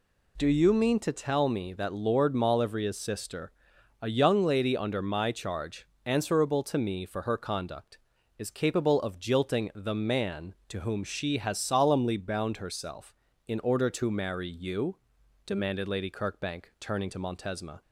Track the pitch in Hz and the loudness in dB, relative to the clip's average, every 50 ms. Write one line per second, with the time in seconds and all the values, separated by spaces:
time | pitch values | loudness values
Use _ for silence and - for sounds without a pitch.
0 | _ _ _ _ _ _ _ - 143 143 147 147 160 185 214 220 220 233 240 214 | _ _ _ _ _ _ _ 0 2 2 4 6 6 6 6 6 4 4 2 2
1 | - - 135 - - - 139 147 147 135 117 101 90 92 92 98 101 98 95 104 | 0 -2 -6 -4 -4 -2 2 2 2 2 0 -2 -4 -6 -6 -4 -4 -4 -4 -2
2 | 104 110 117 131 143 147 135 123 117 113 117 120 117 107 107 110 107 101 98 - | 0 2 4 4 4 2 2 2 4 4 4 4 2 0 0 -2 -2 -2 -2 -4
3 | - - 104 - - - - 87 80 - _ _ _ _ _ - _ _ _ _ | -4 -4 -4 -6 -6 -10 -10 -10 -10 -12 _ _ _ _ _ -20 _ _ _ _
4 | 113 113 110 120 139 165 196 208 190 165 139 131 127 127 127 - 104 104 101 98 | -6 -2 2 4 6 6 6 4 4 2 2 2 2 2 0 0 0 -2 -2 -2
5 | 95 101 104 104 107 117 120 - - 101 87 80 73 85 - - - _ _ _ | -2 -2 -2 0 0 -2 -2 -4 -6 -4 -4 -4 -6 -8 -10 -16 -20 _ _ _
6 | _ 123 127 147 151 - 165 156 156 143 147 143 135 - - 147 117 101 95 92 | _ 0 0 0 2 2 4 4 4 4 2 -2 0 0 -2 0 0 0 -2 -4
7 | 92 - - 95 - 123 117 - - - 107 95 92 87 - 69 - _ - _ | -6 -6 -6 -6 -2 -2 -2 -2 -2 -2 -2 -2 -2 -4 -8 -12 -14 _ -20 _
8 | _ _ _ _ _ _ _ - 110 - _ - 151 156 151 180 151 151 147 143 | _ _ _ _ _ _ _ -12 -12 -12 _ 0 0 2 2 4 4 4 4 4
9 | - 104 95 90 87 107 127 135 135 - 131 117 110 95 - 104 95 110 107 107 | 2 -2 -6 -6 0 2 2 2 4 2 0 0 0 -2 -6 -8 -4 -4 -2 0
10 | 107 110 123 131 117 95 82 78 82 92 - _ _ _ - 98 90 113 110 101 | 0 2 2 2 0 -2 -4 -8 -10 -12 -14 _ _ _ -10 -6 -4 -2 -2 -2
11 | 95 - - - - 147 143 131 - 110 101 - - - 131 127 139 151 147 135 | -4 -6 -6 -4 -2 -2 -2 -2 -2 -4 -4 -2 -2 2 4 4 6 6 6 4
12 | 123 117 113 104 92 95 107 107 110 110 110 - 98 87 - - - 82 69 - | 4 2 0 -2 -2 -2 -2 0 0 -2 -2 -4 -6 -8 -8 -8 -10 -10 -10 -12
13 | - - _ _ _ _ _ _ _ - 113 110 - 120 127 127 127 123 - - | -16 -20 _ _ _ _ _ _ _ -6 -6 -2 2 2 2 4 2 0 0 0
14 | 123 117 104 101 95 92 92 90 90 87 85 85 90 92 90 98 123 180 190 _ | -2 0 0 0 -2 -2 -4 -4 -6 -6 -8 -6 -6 -4 -2 0 -2 -2 -4 _
15 | _ _ _ _ _ _ _ _ _ - - 196 196 196 98 95 98 95 98 98 | _ _ _ _ _ _ _ _ _ -6 -2 -2 0 -2 -2 -2 -4 -2 -2 -2
16 | 95 95 - - 107 98 - _ - 92 85 87 - - _ _ - - 107 98 | -4 -4 -6 -4 -4 -4 -4 _ -6 -6 -6 -8 -14 -18 _ _ -6 -4 -2 -2
17 | 98 92 - 95 92 90 90 - - 101 92 85 87 80 76 - _ _ | -2 -4 -4 -6 -6 -6 -6 -6 -6 -8 -6 -6 -8 -12 -14 -16 _ _